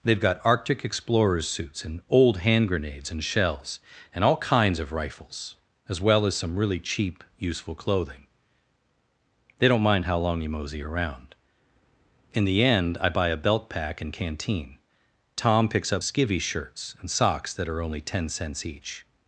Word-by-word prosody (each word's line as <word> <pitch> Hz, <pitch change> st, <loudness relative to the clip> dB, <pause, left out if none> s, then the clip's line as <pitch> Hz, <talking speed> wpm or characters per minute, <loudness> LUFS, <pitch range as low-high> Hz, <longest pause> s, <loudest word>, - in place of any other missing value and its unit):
They've 115 Hz, -2 st, +4 dB
got 90 Hz, -1 st, +1 dB
arctic 115 Hz, +4 st, +2 dB
explorers' 100 Hz, -9 st, +1 dB
suits -, -, -6 dB
and 80 Hz, +2 st, -9 dB
old 125 Hz, -6 st, +7 dB
hand 115 Hz, +4 st, +4 dB
grenades 75 Hz, -6 st, -5 dB
and 80 Hz, -1 st, -6 dB
shells -, -, -1 dB, 0.4 s
and -, -, -2 dB
all -, -, +6 dB
kinds 100 Hz, -9 st, +3 dB
of 80 Hz, -1 st, -6 dB
rifles, 75 Hz, -5 st, -8 dB, 0.3 s
as 95 Hz, -2 st, -5 dB
well 105 Hz, 0 st, +5 dB
as 95 Hz, -, +1 dB
some 85 Hz, -1 st, -3 dB
really 100 Hz, -4 st, 0 dB
cheap, 90 Hz, +1 st, -3 dB
useful 80 Hz, -2 st, -6 dB
clothing. 95 Hz, 0 st, -3 dB, 1.3 s
They 125 Hz, -, +7 dB
don't 120 Hz, -4 st, +4 dB
mind 100 Hz, -4 st, +4 dB
how 90 Hz, -1 st, 0 dB
long 85 Hz, -1 st, -1 dB
you 80 Hz, -, -5 dB
mosey 75 Hz, -1 st, -7 dB
around. 75 Hz, -4 st, -6 dB, 1.0 s
In 105 Hz, -, +2 dB
the 95 Hz, +3 st, +3 dB
end 95 Hz, -10 st, +3 dB
I -, -, +3 dB
buy 90 Hz, -3 st, +1 dB
a 80 Hz, -1 st, 0 dB
belt 110 Hz, +7 st, +1 dB
pack 75 Hz, -5 st, -6 dB
and 75 Hz, -, -7 dB
canteen, 80 Hz, -, -5 dB, 0.6 s
Tom 110 Hz, -1 st, +4 dB
picks -, -, 0 dB
up -, -, -2 dB
skivvy -, -, +1 dB
shirts -, -, -5 dB
and -, -, -8 dB
socks -, -, +1 dB
that 90 Hz, -, -5 dB
are 80 Hz, 0 st, -4 dB
only 80 Hz, -2 st, -6 dB
ten 80 Hz, 0 st, -4 dB
cents -, -, -6 dB
each. -, -, -10 dB
90 Hz, 170 wpm, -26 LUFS, 80-110 Hz, 1.3 s, old